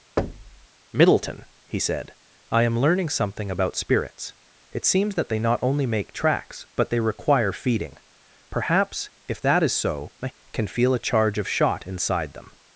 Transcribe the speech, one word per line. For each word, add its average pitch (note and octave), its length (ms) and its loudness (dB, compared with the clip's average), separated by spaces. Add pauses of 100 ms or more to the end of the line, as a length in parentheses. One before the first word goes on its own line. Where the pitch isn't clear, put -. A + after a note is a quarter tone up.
(920)
"Middleton," B2 520 4 (200)
he G2+ 140 -4
said, D2+ 360 -4 (360)
"I A#2 120 4
am A#2 160 2
learning E3+ 300 2
something G2+ 420 -4
about F#2 240 0
spirits. - 580 -2 (380)
It - 140 -6
seems G3 300 0
that - 140 -2
they A2 100 0
not A#2 220 0
only C#3 240 2
make A2+ 280 -2
tracks, - 640 -4
but A#2+ 140 0
they A#2+ 100 2
require A2+ 520 2
feeding. F#2 460 -2 (520)
Perhaps - 600 -2 (180)
if - 140 -6
that D#3+ 220 2
is C3+ 100 2
so D2+ 380 -2 (120)
I C3 80 -4 (220)
can G#2+ 140 -2
feel B2 260 2
a B2 60 0
charge A2 400 2
of G2 80 -2
shot A2+ 400 0
inside F2+ 460 -2
them." - 240 -18 (180)